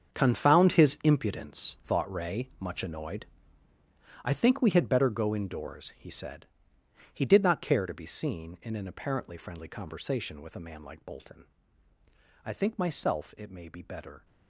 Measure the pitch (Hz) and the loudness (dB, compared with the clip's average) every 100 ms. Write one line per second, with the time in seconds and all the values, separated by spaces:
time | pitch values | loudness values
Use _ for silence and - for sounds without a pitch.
0 | _ - 131 117 147 160 185 - 147 - | _ 2 2 6 6 8 8 8 6 6
1 | 156 147 104 - 73 - - - - 90 | 4 4 0 -4 -6 -4 -4 -4 -2 -2
2 | 87 92 85 101 127 - 92 - 87 78 | 0 -6 -4 -6 -8 -8 -8 -6 -8 -8
3 | 78 104 - _ _ _ _ _ _ _ | -8 -10 -12 _ _ _ _ _ _ _
4 | _ - - 135 240 262 233 180 120 127 | _ -8 -4 2 2 4 4 4 4 2
5 | 131 107 107 107 95 85 73 73 - - | 2 2 -2 -2 -4 -6 -8 -10 -16 -16
6 | 90 - 69 73 _ _ _ _ _ _ | -8 -8 -8 -12 _ _ _ _ _ _
7 | - - 127 202 190 170 - 123 92 - | -20 -6 4 4 4 0 2 0 0 -8
8 | 80 - 156 87 82 90 113 110 95 - | -6 -4 -4 -6 -10 -12 -8 -8 -8 -8
9 | 143 135 - 87 - 85 82 - 87 78 | -6 -6 -6 -14 -12 -12 -12 -10 -10 -8
10 | - 131 - 73 80 104 82 78 73 78 | -4 -4 -4 -12 -12 -12 -12 -14 -14 -16
11 | - 69 - - - _ _ _ _ _ | -14 -14 -16 -20 -20 _ _ _ _ _
12 | _ _ _ _ - 104 208 220 175 - | _ _ _ _ -12 -4 -4 -2 -4 0
13 | 156 80 - - 104 92 85 87 - 82 | -2 -2 -8 -16 -14 -14 -14 -16 -12 -12
14 | 71 73 _ _ | -12 -18 _ _